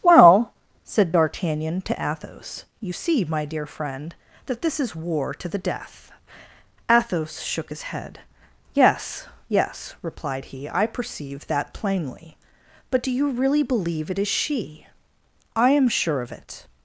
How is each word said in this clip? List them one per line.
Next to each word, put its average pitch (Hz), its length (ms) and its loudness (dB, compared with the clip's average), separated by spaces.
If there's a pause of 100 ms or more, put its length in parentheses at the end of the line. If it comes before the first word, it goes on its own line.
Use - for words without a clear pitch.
"Well," 233 500 8 (300)
said 175 300 2
D'Artagnan 160 720 0
to - 180 -4
Athos, - 640 -8 (140)
"you 180 140 -6
see, 262 340 0
my 151 200 -4
dear 151 200 -6
friend, 143 500 -8 (300)
that 240 160 -4
this 330 180 -2
is 247 160 -4
war 156 380 -2
to - 160 -8
the 196 80 -4
death." - 540 -6 (800)
Athos 175 520 2
shook - 280 -6
his 160 140 -10
head. - 360 -10 (540)
"Yes, - 540 2 (220)
yes," - 520 -2
replied 139 440 -6
he, 135 240 -12
"I 196 180 0
perceive 139 600 -8
that 143 260 -2
plainly; 170 640 -4 (540)
but 254 120 0
do 262 80 -4
you 277 200 0
really 269 320 0
believe 175 480 -2
it 208 80 -4
is 202 100 -2
she?" 160 580 -6 (680)
"I 247 140 4
am 277 180 4
sure 147 340 0
of 120 100 -8
it." - 340 -16 (200)